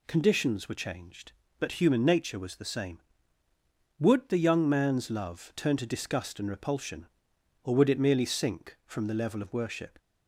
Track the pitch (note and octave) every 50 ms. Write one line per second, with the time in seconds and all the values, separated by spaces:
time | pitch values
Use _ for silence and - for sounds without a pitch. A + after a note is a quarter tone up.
0 | _ - - E3 D3+ G#3+ G3+ - - C3+ G#2+ F#2+ - - G#2+ - - G#2+ E2+ F2+
1 | F2 F2+ - - - - - _ _ _ _ _ D#3+ D#3 - - F3+ D#3+ C3 A#2
2 | A#2+ D#3 F3 E3+ - - - G2+ F#2+ F#2 - _ G2+ - - A#2 G2+ F2+ E2+ -
3 | _ _ _ _ _ _ _ _ _ _ _ _ _ _ _ _ _ _ _ _
4 | C#3+ G3 C4 C4 - _ F#3+ F3 D#3+ E3 E3 E3 D#3+ C#3+ D3 C#3 C#3 C#3 C3+ B2+
5 | A#2+ - A2+ G#2+ G2 F2 F2 - - - _ - - D3+ C#3+ C3+ B2 A2+ B2+ -
6 | - - - C3 - - - - G2+ G2+ G2 - - - C#3+ C3 - - D#2+ D#2
7 | E2+ _ _ _ _ _ _ _ _ _ _ _ _ B2 A#2+ C3 C#3+ C3+ C3+ B2+
8 | C3+ C#3 C#3 B2+ B2 - - - - B2+ F2+ - - - - _ _ _ - B2
9 | G#2+ G#2+ A2 A2 A2+ A2+ G#2 G#2 G2+ F#2+ - A#2+ A#2 G#2+ - - F2 - _ -
10 | _ _ _ _ _